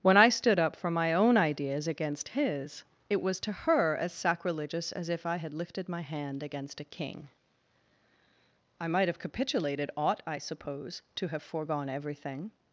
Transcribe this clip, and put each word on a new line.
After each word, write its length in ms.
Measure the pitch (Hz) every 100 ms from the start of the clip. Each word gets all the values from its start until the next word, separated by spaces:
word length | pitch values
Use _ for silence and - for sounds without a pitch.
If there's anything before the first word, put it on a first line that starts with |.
When 160 | 190 196
I 120 | 233
stood 280 | - 240 185
up 180 | 160
for 140 | - 175
my 240 | 170 165
own 240 | 165 226 233
ideas 500 | 160 143 139 139 151
against 420 | 151 151 147 -
his, 540 | 262 277 143 147 - _ _ _
it 120 | 202
was 200 | 190 180
to 100 | -
her 460 | 196 - 311 165 151
as 160 | 180
sacrilegious 800 | - 180 170 185 160 151 170 170
as 160 | - 165
if 180 | 165 170
I 100 | 170
had 160 | 156
lifted 360 | 151 175 - 185
my 140 | 175
hand 380 | 139 151 143 139
against 380 | 147 143 139 -
a 60 |
king. 440 | 147 - 143 - 147 _ _ _ _ _ _ _ _ _ _ _ _ _ _ _
I 80 | 165
might 220 | 175 180
have 100 | 165
capitulated 720 | 165 - 262 233 147 139 143 -
ought, 260 | 156 214
I 140 | - 147
suppose, 640 | - 156 - 139 147 - _ -
to 100 | 175
have 140 | 151
foregone 460 | - 160 156 147 139
everything! 640 | 135 147 143 143 135 202 _ _